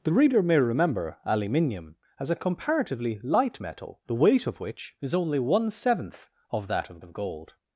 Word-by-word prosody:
The 160 - +1
reader 260 -2 +6
may 170 -3 +4
remember 125 - +1
aluminium 105 - -1 0.2
as 135 +4 -3
a - - +2
comparatively 165 - -2
light 245 - +1
metal, 460 -4 -11
the 120 - -3
weight 245 - +5
of - - -5
which, - - -9
is 135 +3 -4
only 165 -5 +1
one 210 - +2
seventh 235 +2 -2 0.2
of 105 -2 -4
that - - -2
of 85 -2 -17
of 85 -2 -19
gold. 80 -6 -8
145 Hz, 180 wpm, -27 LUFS, -, 0.2 s, reader